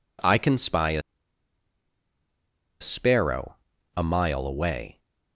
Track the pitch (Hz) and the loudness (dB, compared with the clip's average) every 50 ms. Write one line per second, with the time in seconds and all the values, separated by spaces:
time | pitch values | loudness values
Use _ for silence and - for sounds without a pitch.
0 | _ _ _ - - 90 101 113 - 147 135 127 - - - 82 80 78 80 76 | _ _ _ 0 2 4 4 4 4 2 2 2 2 0 2 0 0 0 -2 -2
1 | - _ _ _ _ _ _ _ _ _ _ _ _ _ _ _ _ _ _ _ | -4 _ _ _ _ _ _ _ _ _ _ _ _ _ _ _ _ _ _ _
2 | _ _ _ _ _ _ _ _ _ _ _ _ _ _ _ _ - - - - | _ _ _ _ _ _ _ _ _ _ _ _ _ _ _ _ 0 0 0 2
3 | - 123 127 117 90 71 62 65 - - - _ _ _ _ _ _ _ _ 90 | 2 2 2 2 2 0 -2 -4 -8 -12 -16 _ _ _ _ _ _ _ _ -4
4 | 87 80 85 87 87 80 71 65 67 67 69 71 82 85 71 60 57 50 - _ | -2 0 0 0 0 0 -2 -4 -4 -6 -4 -2 -2 -4 -4 -6 -10 -14 -20 _
5 | _ _ _ _ _ _ _ | _ _ _ _ _ _ _